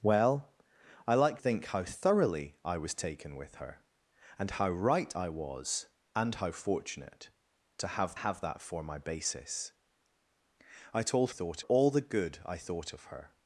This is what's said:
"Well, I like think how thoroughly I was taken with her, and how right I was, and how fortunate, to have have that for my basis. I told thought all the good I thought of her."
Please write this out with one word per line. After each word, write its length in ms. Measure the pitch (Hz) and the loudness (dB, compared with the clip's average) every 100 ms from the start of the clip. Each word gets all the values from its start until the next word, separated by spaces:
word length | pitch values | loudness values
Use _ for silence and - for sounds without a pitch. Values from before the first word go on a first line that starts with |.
"Well, 520 | 107 104 120 143 - _ _ _ - - - | 6 6 6 4 -4 _ _ _ -20 -8 2
I 80 | |
like 240 | 123 147 - | 6 4 4
think 300 | 127 113 - | 0 0 0
how 180 | 98 | -2
thoroughly 720 | 92 - 185 208 135 80 71 _ | -2 0 4 6 4 2 -6 _
I 120 | 82 85 | -4 -2
was 180 | 78 | -2
taken 420 | - 85 76 73 69 | -4 -6 -6 -10 -10
with 200 | 69 - | -12 -12
her, 260 | 65 67 _ _ _ _ - - | -12 -14 _ _ _ _ -20 -6
and 120 | 98 | -4
how 180 | - 98 | 2 2
right 460 | 87 110 165 - | 4 2 2 0
I 140 | - 90 | -4 -4
was, 580 | 80 73 65 - - - _ _ | -4 -6 -6 -4 -6 -8 _ _
and 200 | 110 117 | 0 0
how 160 | 110 90 | 0 -4
fortunate, 800 | - - 87 - - 69 - - _ _ _ _ - | -2 0 0 -2 -12 -14 -18 -20 _ _ _ _ -8
to 80 | 95 | -6
have 300 | - 92 | 0 -2
have 280 | - 107 92 | 0 -4 -2
that 200 | 82 - | -6 -6
for 220 | - 85 | -8 -8
my 140 | 78 73 | -6 -8
basis. 760 | 76 80 - 67 64 - - _ _ _ _ _ _ _ _ _ - - - | -6 -4 -4 -6 -8 -10 -10 _ _ _ _ _ _ _ _ _ -20 -20 -4
I 100 | 113 | -2
told 280 | 113 131 127 | 2 2 2
thought 360 | - 85 82 | 0 -6 -6
all 280 | - 123 139 | 4 6 6
the 100 | 143 | 4
good 380 | 139 107 85 71 | 2 0 0 -4
I 120 | - 90 | -8 -8
thought 360 | - 85 78 | -6 -6 -6
of 120 | - | -12
her." 280 | - 65 78 _ | -14 -14 -16 _